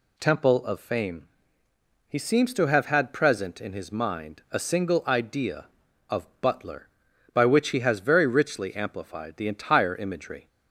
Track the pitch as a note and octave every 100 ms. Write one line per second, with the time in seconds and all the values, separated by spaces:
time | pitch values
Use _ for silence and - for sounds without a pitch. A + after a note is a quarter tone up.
0 | _ _ D3+ D3+ C3+ B2 B2 G2 - A#2
1 | G2 E2+ D2 _ _ _ _ _ _ _
2 | _ D3 - A3+ B3 - D3+ D3 - D3
3 | C3 - D3+ G#2+ F#2+ - A2 G2 F2 G#2+
4 | A#2 E2+ D#2 D#2 _ A2 - E3+ F3 E3+
5 | - B2 A2+ C#3+ A#2 D2+ - _ _ _
6 | _ G2+ - _ B2+ - E2+ C#2+ - _
7 | _ _ _ - A#2+ D3 - C#3 B2+ G#2
8 | G#2 E3+ C#3+ B2+ C#3+ - F#2+ G2+ G#2 F#2
9 | - E2 D#2+ - G#2+ G#2 - D3+ F#2 -
10 | G2 E2+ - D2 _ _ _